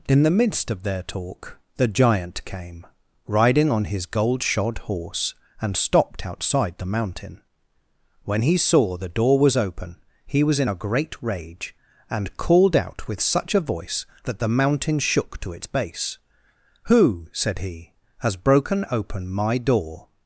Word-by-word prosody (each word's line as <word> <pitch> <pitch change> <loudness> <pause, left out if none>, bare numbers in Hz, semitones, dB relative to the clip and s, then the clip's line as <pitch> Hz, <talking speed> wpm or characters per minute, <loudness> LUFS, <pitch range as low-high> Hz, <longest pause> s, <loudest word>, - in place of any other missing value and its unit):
In 135 +2 +6
the 155 - +5
midst 215 - +1
of 100 -4 -6
their 95 -3 -3
talk 95 -1 -10 0.2
the 130 - +3
giant 105 -6 +1
came, 85 -2 -12 0.4
riding 125 +8 +4
on 110 -3 0
his 100 -3 -4
gold 115 +6 0
shod 115 0 0
horse, 85 -5 -4 0.3
and 100 -4 -2
stopped - - +2
outside 85 +1 -1
the 95 - -8
mountain. 100 -1 -5 0.8
When 105 +2 -1
he 165 +9 +3
saw 135 - +4
the 95 0 -8
door 125 +9 +3
was 140 -2 +5
open 90 -6 -4 0.2
he 140 +1 +1
was 150 -1 +2
in 135 -3 +1
a 100 - -1
great 115 - -3
rage, 90 -7 -7 0.3
and 100 -4 -5
called 180 +3 +5
out - - -4
with - - -6
such - - +1
a 200 - +5
voice 85 - -4 0.2
that - - -6
the 115 - -1
mountain 140 +5 +1
shook 135 - 0
to - - -8
its - - -10
base. - - -4 0.6
"Who," 110 - +4
said 100 -5 -1
he, 85 -2 -10 0.3
"has 115 -5 -1
broken 140 - +3
open 105 -5 -4
my 105 +5 -1
door?" 115 -11 -1
110 Hz, 165 wpm, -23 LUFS, 95-135 Hz, 0.8 s, In